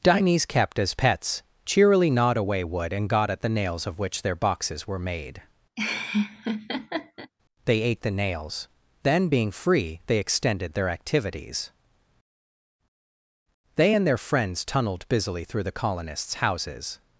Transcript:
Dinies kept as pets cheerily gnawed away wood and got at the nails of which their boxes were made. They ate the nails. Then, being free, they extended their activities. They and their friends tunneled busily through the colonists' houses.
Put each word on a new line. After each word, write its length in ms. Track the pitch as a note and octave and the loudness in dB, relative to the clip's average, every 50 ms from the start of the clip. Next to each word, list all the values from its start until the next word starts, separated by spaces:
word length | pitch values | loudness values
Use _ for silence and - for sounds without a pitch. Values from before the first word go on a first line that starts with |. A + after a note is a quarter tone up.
| - | 6
Dinies 440 | F#3+ F3 G3 G3 F3+ F3 E3 - | 6 6 6 4 4 4 2 0
kept 320 | - - B2+ G#2 - - - | 2 2 2 2 2 0 -2
as 160 | G2+ - | -2 -2
pets 500 | - - - B2 G2 - - - - - _ _ _ _ _ | 0 2 2 2 2 2 -2 -6 -8 -8 _ _ _ _ _
cheerily 440 | - - G3 G3+ G3+ G3+ F#3 F3+ D#3+ | 0 4 6 6 6 6 6 4 4
gnawed 280 | C3 A#2+ A#2+ B2 A#2+ | 4 4 4 4 2
away 260 | A#2 G2+ G2 G2+ F#2+ | 2 0 0 0 0
wood 300 | F2+ E2 F2 F2 E2+ E2+ | -2 -2 -2 -4 -2 -2
and 160 | G2 G2+ G#2 F#2+ | -2 -2 0 2
got 200 | A2+ G#2+ G#2+ G#2 | 2 2 2 2
at 120 | G2 - | 0 -2
the 80 | - A2+ | -2 0
nails 360 | A2 G#2+ G2+ F2+ E2+ E2+ - | 0 0 0 -2 -2 -4 -6
of 140 | G#2 E2+ F#2+ | -6 -4 -4
which 240 | G2+ F#2 - - | -4 -4 -4 -4
their 140 | - G2+ F2+ | -2 -2 -2
boxes 500 | E2+ A#2 G2+ F2+ - - - D#2+ D2 - | 0 0 0 0 0 -4 -6 -6 -8 -8
were 120 | - F#2+ F2+ | -8 -6 -4
made. 440 | F2+ F2+ F2 E2 D#2+ C2 - - - _ _ _ _ _ _ A#3+ G#3+ - - - - - - G#3 G#3 - - - - A3 A3 - - - - C4 - _ - - - - _ - - _ _ _ _ _ _ _ _ | -4 -4 -4 -6 -8 -10 -14 -16 -20 _ _ _ _ _ _ -8 -6 -6 -4 -6 -6 -2 -2 -2 -2 -2 -6 -10 -6 -6 -6 -6 -6 -8 -10 -10 -8 _ -8 -8 -8 -10 _ -20 -20 _ _ _ _ _ _ _ _
They 140 | - A#2 A2 | 0 0 2
ate 200 | A2 A#2+ A#2 - | 2 0 -2 -2
the 80 | - A2 | -2 -4
nails. 580 | G2 G2 G2+ G2 F2 D#2 D#2 D2+ - - - _ _ _ _ _ _ _ - | -2 0 -2 -2 -4 -6 -8 -10 -10 -12 -12 _ _ _ _ _ _ _ 0
Then, 260 | C#3 D3+ F3+ F#3+ E3 | 0 2 2 2 2
being 240 | C#3 B2 A2 G#2 | 2 2 2 0
free, 480 | - - - F3 F#3 D3 F2+ D#2+ D#2+ E2+ - - | -4 -2 0 2 2 2 2 -2 -8 -12 -2 0
they 100 | A#2+ G#2+ | 0 0
extended 560 | F#2+ - - - - B2+ G#2+ F2+ F#2 D#2+ - | 2 0 -2 0 0 0 0 0 -4 -4 -2
their 140 | G#2 F#2+ F2+ | -2 0 0
activities. 840 | E2+ - _ - - D3+ G#2+ F#2+ E2+ D#2+ - - - - - - _ _ _ _ _ _ _ _ _ _ _ _ _ _ _ _ _ _ _ _ _ _ _ _ _ _ _ _ _ _ _ _ _ _ _ _ _ _ _ _ _ | -2 -4 _ 0 0 0 0 -2 -8 -8 -12 -8 -8 -8 -8 -10 _ _ _ _ _ _ _ _ _ _ _ _ _ _ _ _ _ _ _ _ _ _ _ _ _ _ _ _ _ _ _ _ _ _ _ _ _ _ _ _ _
They 180 | - D#3 G3+ A3 | 4 4 6 6
and 140 | G#3 G3 | 4 4
their 100 | D#3+ C3 | 4 2
friends 460 | - - - D#3 C3 A2 F#2 F2+ - - | 0 0 0 0 2 2 0 -2 -6 -6
tunneled 440 | - - C#3 B2 G#2 F#2 F2 - _ | -2 -2 0 0 0 -4 -6 -2 _
busily 340 | B2+ A2+ G2 G#2 F2+ F2 D#2+ | 0 0 2 0 -4 -6 -6
through 200 | - - A2 F#2 | -4 -4 -4 -4
the 80 | F#2 | -4
colonists' 640 | - - - G#2+ F#2+ F2 E2 D#2 D2 - - - - | -4 -2 -2 -2 -2 -2 -6 -8 -8 -8 -8 -8 -4
houses. 640 | - B2+ A2 F#2 E2 - - C#2 A#1 - - - - _ _ _ | -2 0 0 0 -2 -6 -8 -10 -10 -12 -12 -14 -14 _ _ _